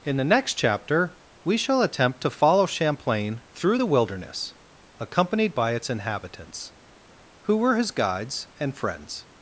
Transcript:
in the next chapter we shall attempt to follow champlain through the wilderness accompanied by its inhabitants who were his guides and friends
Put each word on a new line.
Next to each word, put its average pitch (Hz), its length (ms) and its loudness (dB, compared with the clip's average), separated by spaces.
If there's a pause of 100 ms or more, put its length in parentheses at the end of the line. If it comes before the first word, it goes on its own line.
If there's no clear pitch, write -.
in 139 140 0
the 135 80 2
next 220 300 2
chapter 147 640 0 (240)
we 214 140 2
shall 262 240 2
attempt 131 400 0
to 143 80 0
follow 180 360 4
champlain 117 760 -2 (100)
through 214 260 0
the 254 100 0
wilderness 110 680 0 (460)
accompanied 180 540 0
by 117 200 0
its - 160 -4
inhabitants 101 840 -8 (680)
who 214 140 0
were 233 200 2
his 226 140 0
guides 104 580 -4 (120)
and 139 180 -4
friends 80 500 -8 (140)